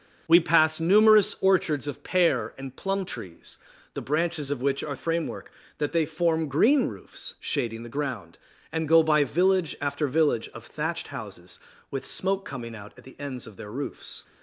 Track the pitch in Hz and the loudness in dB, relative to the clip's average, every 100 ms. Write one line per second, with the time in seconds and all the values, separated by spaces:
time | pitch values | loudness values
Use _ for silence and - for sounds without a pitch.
0 | _ _ - 165 - 165 156 - 165 208 | _ _ 4 4 6 4 4 0 2 6
1 | 220 214 - - 190 190 - 143 143 131 | 6 6 4 2 2 2 2 -2 -2 -8
2 | - 185 170 127 113 - 135 - 190 196 | -2 2 2 2 -4 -8 -10 -6 -4 -2
3 | 190 - 95 82 - - - - _ 139 | -2 -6 -8 -10 -12 -12 -14 -20 _ -10
4 | 120 151 170 - 139 135 135 135 147 131 | -2 0 0 -2 -2 0 0 -2 -6 -4
5 | 165 165 143 104 - - - _ 143 165 | -2 -2 -2 -8 -12 -20 -20 _ -2 0
6 | 156 - 170 160 151 135 226 294 156 98 | -2 2 2 2 0 4 4 4 2 -4
7 | - - - - - 147 120 113 117 135 | -12 -10 -10 -8 -4 -2 -2 -6 -6 -4
8 | 143 110 85 - _ _ _ 165 151 165 | -4 -6 -12 -20 _ _ _ -4 4 4
9 | 160 151 135 135 190 190 160 - 143 - | 6 2 2 2 2 2 -2 -4 -4 -2
10 | 143 147 151 117 - 120 - - 156 - | 0 2 2 2 -4 -10 -12 -6 -4 -4
11 | - 135 107 92 87 - - - _ 135 | -6 -8 -8 -10 -12 -14 -14 -20 _ -6
12 | - - 180 190 - 135 117 110 104 - | -2 -2 0 -2 -4 -8 -8 -10 -12 -14
13 | 123 - 143 127 120 101 104 123 127 - | -16 -10 -6 -6 -8 -10 -8 -4 -4 -6
14 | - - - _ | -10 -10 -14 _